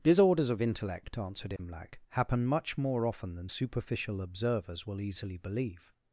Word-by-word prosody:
"DISORDERS 170 -3 +8
of 115 -1 0
intellect," 105 -5 -3
answered 100 -2 -1
Imlac, 85 -4 -11 0.2
"happen 125 -1 +2
much 150 +6 +1
more 130 -4 0
often 95 -6 -4
than 90 +2 -1
superficial 120 -4 +1
observers 95 -1 -1
will 100 -1 -6
easily 100 -1 0
believe. 100 -2 -6
105 Hz, 145 wpm, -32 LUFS, 95-125 Hz, 0.2 s, DISORDERS